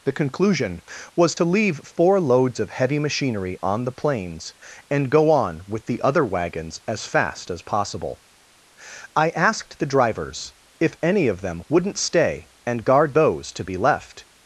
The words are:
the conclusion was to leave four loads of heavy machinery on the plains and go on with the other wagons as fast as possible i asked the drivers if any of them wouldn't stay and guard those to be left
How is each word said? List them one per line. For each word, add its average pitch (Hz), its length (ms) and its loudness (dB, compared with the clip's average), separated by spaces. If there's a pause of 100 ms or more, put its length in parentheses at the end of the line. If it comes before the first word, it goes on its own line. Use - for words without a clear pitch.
the 143 80 0
conclusion 139 680 0 (340)
was 170 200 4
to - 120 -2
leave 180 400 2
four 185 360 2
loads 127 400 4
of 101 100 -4
heavy 131 280 0
machinery 113 640 -4
on 101 220 0
the 127 80 -4
plains 95 640 -4 (340)
and 143 220 0
go 151 180 6
on 95 380 2
with 104 200 -8
the 120 140 -4
other 139 240 2
wagons 85 640 -4
as 110 180 -6
fast - 460 -2
as 85 120 -8
possible 87 600 -4 (920)
i 156 140 4
asked 190 480 -2
the 160 80 -2
drivers 110 680 -2 (260)
if 160 240 0
any 175 240 2
of 92 140 -2
them 90 280 -6
wouldn't 180 280 0
stay 95 520 -2 (160)
and 120 200 -4
guard 147 320 4
those 107 380 2
to 107 120 -10
be 92 140 -6
left - 480 -2 (180)